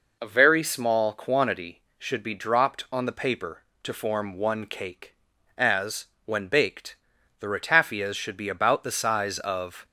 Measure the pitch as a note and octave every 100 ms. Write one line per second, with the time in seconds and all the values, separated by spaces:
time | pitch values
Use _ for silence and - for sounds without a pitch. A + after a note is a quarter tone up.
0 | _ _ A2+ A2 C#3+ D#3+ D#3 - A#2 A2+
1 | A2 G#2+ - C3+ B2+ F#2 F2 - _ _
2 | - A#2+ A2 G2+ A2 A#2 C3+ - - C3
3 | B2 - C3+ A2+ F2 - _ _ - A#2+
4 | A2+ G#2+ G#2 F#2 G#2+ A2 G2+ - F#2+ F2
5 | - _ _ _ _ - B2 G2 G#2 -
6 | - _ - G#2+ F#2+ D3 G2 - - -
7 | _ _ _ _ G#2 G2 - E3 - G#2+
8 | G2+ G2 - G#2 G2+ F#2 A2 C#3+ B2+ -
9 | A#2 G#2+ G2+ F#2 - F#2 F2+ - -